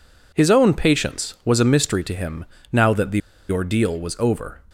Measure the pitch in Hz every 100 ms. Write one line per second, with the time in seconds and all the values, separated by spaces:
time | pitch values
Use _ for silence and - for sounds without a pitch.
0 | _ _ _ - 156 240 240 143 165 143
1 | - - - - - 120 120 143 - 98
2 | 87 95 87 80 85 - _ 117 110 104
3 | 98 101 - _ - 92 90 107 104 85
4 | 85 - 120 110 - - -